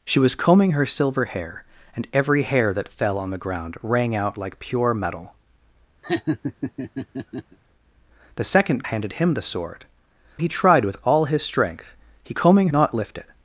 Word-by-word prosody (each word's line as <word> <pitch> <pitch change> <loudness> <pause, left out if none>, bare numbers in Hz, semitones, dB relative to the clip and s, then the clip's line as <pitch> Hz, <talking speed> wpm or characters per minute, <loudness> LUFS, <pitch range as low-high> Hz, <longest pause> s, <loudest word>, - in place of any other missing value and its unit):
She 145 - +2
was 130 0 +4
combing 185 +2 +5
her 145 -2 +1
silver 135 -2 0
hair, - - -10 0.3
and 115 - -7
every 140 +1 +3
hair 125 -7 +1
that 100 +1 -6
fell 100 -3 -2
on 95 -1 -6
the 95 - -6
ground 85 -3 -8
rang 120 0 0
out 100 0 -3
like 95 -1 -9
pure 120 -1 -1
metal. 95 -6 -7 3.0
The - - -3
second - - +2
handed 110 -2 -6
him 170 -1 +1
the - - -5
sword, - - -4 0.5
he 170 +2 -2
tried 170 - +5
with 100 0 -5
all 155 +1 +4
his 150 +1 -1
strength - - -2 0.3
he - - -11
combing 185 +2 +5
not 150 -3 +3
lift 105 -4 -5
it. - - -14
120 Hz, 160 wpm, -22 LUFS, 100-150 Hz, 3.0 s, combing